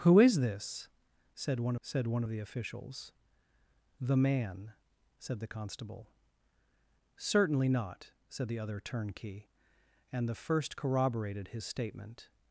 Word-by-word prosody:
"Who 175 Hz, +3 st, +11 dB
is 240 Hz, -, +10 dB
this?" 105 Hz, -5 st, -2 dB, 0.5 s
said 135 Hz, -3 st, -2 dB
one 120 Hz, +1 st, 0 dB
said 130 Hz, -5 st, -2 dB
one 120 Hz, +1 st, +1 dB
of 115 Hz, -, -2 dB
the 110 Hz, 0 st, -4 dB
officials. 120 Hz, +4 st, -8 dB, 0.9 s
"The 135 Hz, +1 st, +2 dB
man," 115 Hz, -7 st, +1 dB, 0.4 s
said 125 Hz, -5 st, -6 dB
the 110 Hz, -, -6 dB
constable. 105 Hz, -4 st, -9 dB, 1.0 s
"Certainly 150 Hz, -11 st, +4 dB
not," 120 Hz, -8 st, -1 dB, 0.2 s
said 130 Hz, -, -4 dB
the 115 Hz, 0 st, -4 dB
other 110 Hz, -1 st, -5 dB
turnkey, 105 Hz, -2 st, -7 dB, 0.6 s
and 120 Hz, -2 st, -1 dB
the 115 Hz, -, -3 dB
first 160 Hz, -1 st, -1 dB
corroborated 115 Hz, -8 st, 0 dB
his 115 Hz, -2 st, -8 dB
statement. 110 Hz, -2 st, -7 dB
120 Hz, 130 wpm, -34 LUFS, 105-130 Hz, 1.0 s, Who